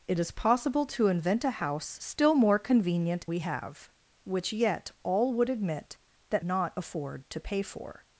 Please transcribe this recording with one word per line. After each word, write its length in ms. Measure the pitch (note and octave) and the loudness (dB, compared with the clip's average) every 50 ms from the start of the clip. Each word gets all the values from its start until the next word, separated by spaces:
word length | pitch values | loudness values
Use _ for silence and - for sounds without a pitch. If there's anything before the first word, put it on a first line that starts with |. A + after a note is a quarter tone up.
| _ | _
It 120 | - F#3 E3 | 0 0 0
is 120 | F3 - | 0 -2
possible 540 | - - - A3 A#3+ B3 - C#4+ B3 D4 D4 | -4 -2 2 2 2 4 2 0 0 0 -2
to 200 | - - - A3+ | 0 0 2 2
invent 360 | G3 F3+ F3 D#3 F3 G#3 A#3 - | 4 4 2 2 0 0 2 0
a 80 | C4+ | -2
house 460 | A3+ - - D3 D3 D#3 - - - - | -2 -2 -4 -2 -2 -4 -6 -10 -12 -12
still 340 | - - - - D4 D4+ D#4+ | -14 -12 0 4 4 6 6
more 240 | C#4+ A#3 G#3 G3+ G#3 | 6 6 6 4 4
convenient 680 | - - C4 A#3+ F#3 F3 F3 F3 E3+ E3+ F3 F3 - | 4 4 4 4 4 2 0 0 0 0 -2 -4 -4
we 120 | - E3+ | -4 -4
have, 520 | F3 D#3 F3+ D3 A#2+ - - C#3+ - - - _ _ _ _ _ _ _ | -4 -2 -4 -4 -4 -6 -10 -14 -16 -20 -20 _ _ _ _ _ _ _
which 300 | F#3+ F#3+ F#3 F3+ - G#3+ | -4 -4 -2 -2 -2 -2
yet 380 | G#3+ A#3 G#3+ E3 - _ - - _ _ | 0 2 2 0 -2 _ -14 -18 _ _
all 300 | F#3+ F3+ G3+ A#3+ C4+ A#3+ | -2 0 2 2 0 2
would 160 | A#3 A#3+ A#3 | 0 0 0
admit 480 | C4 A3 G3+ F3 D#3 D3 - _ - _ _ _ _ _ _ _ | 0 -2 -2 -2 -2 -4 -8 _ -20 _ _ _ _ _ _ _
that 160 | - - D#3+ | -4 -2 -2
not 280 | F3 F#3 F#3+ F3+ - - | 0 -2 -2 -2 -2 -4
afford 520 | C#3+ B2 - - D#3+ C#3+ C3+ C#3 C3+ C3+ _ | -8 -10 -6 -8 -6 -6 -6 -10 -12 -14 _
to 100 | - - | -12 -10
pay 220 | - - G3+ G3 | -8 -4 -4 -4
for. 420 | G3 - - - - - - - _ _ _ | -4 -6 -10 -12 -12 -12 -14 -16 _ _ _